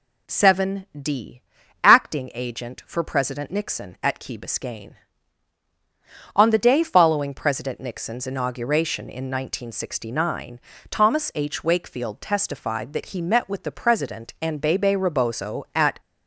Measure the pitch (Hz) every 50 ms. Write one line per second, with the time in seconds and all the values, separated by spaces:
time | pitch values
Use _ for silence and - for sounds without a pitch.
0 | _ _ _ _ _ - - - - 190 185 185 190 190 196 196 185 _ - 147
1 | 135 156 143 127 95 - 123 123 _ _ _ _ _ _ _ _ - 190 226 254
2 | - - - 143 127 127 - 120 127 120 120 - 120 120 123 - - - - 170
3 | 160 - - 147 135 - 135 143 147 - 170 202 208 - - - 104 92 - _
4 | - 139 - - - - 117 101 92 85 - - - 127 117 107 104 101 - _
5 | _ _ _ _ _ _ _ _ _ _ _ _ _ _ _ _ _ _ _ _
6 | _ _ - - - - - - 214 226 214 208 226 240 262 311 330 - - 180
7 | 170 160 156 147 143 139 135 - - 151 135 - 135 139 117 - 131 127 - -
8 | - - 113 127 - 131 135 135 127 127 120 127 120 127 147 156 165 - - -
9 | 117 117 - 123 135 131 135 131 135 - - - 131 117 110 - 113 - - -
10 | - 113 123 151 170 170 123 76 69 - 120 123 _ - - - - - - -
11 | 214 220 262 311 - - _ 147 147 147 - - - 160 175 175 - - _ 123
12 | 120 110 104 _ - - 208 196 - - 143 - - 117 110 113 117 135 151 151
13 | - - - 185 170 170 208 240 - - 190 185 - 151 - - - 240 233 190
14 | 147 - - 110 117 - - _ 165 165 156 147 143 151 170 190 202 196 202 190
15 | 190 180 147 139 123 117 113 - 98 104 110 139 143 _ _ 160 156 143 - -
16 | _ _ _ _ _